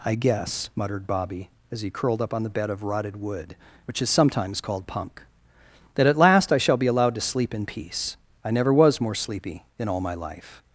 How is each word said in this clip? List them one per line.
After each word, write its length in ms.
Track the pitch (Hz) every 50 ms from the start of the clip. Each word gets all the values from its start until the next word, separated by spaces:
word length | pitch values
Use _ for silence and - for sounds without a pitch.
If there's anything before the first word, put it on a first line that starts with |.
| -
"I 120 | 113 110
guess," 540 | 113 120 127 110 95 85 - - - - - _
muttered 300 | - 104 101 101 98 95
Bobby, 440 | 92 98 95 92 92 98 90 95 - _ _ _ _
as 100 | - 110
he 80 | 107 98
curled 320 | - - - 127 113 110
up 120 | 117 107 117
on 100 | 113 110
the 60 | 110
bed 200 | 101 110 107 104
of 140 | 101 98 107
rotted 320 | 101 104 107 104 101 98
wood, 400 | 104 101 104 101 90 92 90 92 _ - - - - _
which 160 | - 120 -
is 80 | 127 -
sometimes 520 | - - 151 139 - 123 95 95 101 -
called 280 | - - 101 95 90
punk, 360 | - - 104 90 - _ - - _ _ _ _ _ _ _ _ - _ _ - _ _
"that 120 | - 135
at 100 | 139 147
last 340 | 151 170 185 190 196 185 -
I 60 | 156
shall 200 | 131 - - 135
be 100 | 123 131
allowed 280 | 123 120 123 123 120 113
to 60 | 110
sleep 320 | - - - 127 123 - -
in 120 | 107 104
peace. 520 | - - - - 87 - - - - - _ _ _ _ _ _
I 80 | 113
never 220 | 113 120 123 135 139
was 280 | 143 160 151 135 -
more 140 | 117 110 104
sleepy 480 | - - - 107 98 - 95 82 - _ _ _ -
in 80 | 117
all 140 | 107 92 92
my 120 | 92 90 87
life." 480 | 85 82 78 78 85 - - - - _ _